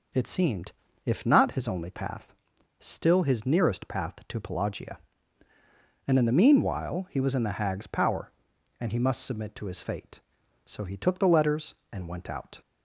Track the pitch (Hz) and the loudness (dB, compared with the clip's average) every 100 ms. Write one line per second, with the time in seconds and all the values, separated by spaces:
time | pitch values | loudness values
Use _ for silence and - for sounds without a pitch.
0 | _ 131 117 - 175 98 85 _ _ _ | _ -4 0 0 0 0 -6 _ _ _
1 | - - 127 160 269 - 123 92 85 - | -4 -2 4 6 6 0 -2 -4 -6 -6
2 | 98 - - _ _ _ _ _ - - | -6 -6 -14 _ _ _ _ _ -6 0
3 | 160 185 143 120 127 165 151 95 - 95 | 2 4 2 0 2 2 2 0 -6 -6
4 | 82 - - - - 78 104 101 - - | -6 -8 -10 -8 -4 -2 -2 -4 -12 -14
5 | _ _ _ _ _ _ _ _ _ _ | _ _ _ _ _ _ _ _ _ _
6 | - 131 117 131 247 269 95 78 78 151 | 0 2 4 6 6 6 4 -2 -4 -6
7 | 185 139 131 127 113 107 101 95 - - | -4 -2 -2 0 -2 -2 -2 -2 -6 -2
8 | 175 101 - _ _ _ _ _ 113 117 | 0 -2 -8 _ _ _ _ _ -4 0
9 | 127 127 - 110 107 - 101 90 - 90 | 0 -2 -4 -6 -8 -8 -8 -6 -6 -8
10 | _ - _ _ _ _ - - 95 98 | _ -20 _ _ _ _ -14 -8 -8 0
11 | 180 180 190 165 151 151 - - _ 95 | -2 2 4 4 4 -2 -6 -16 _ -10
12 | 85 87 - 73 - - _ _ | -8 -8 -6 -10 -10 -20 _ _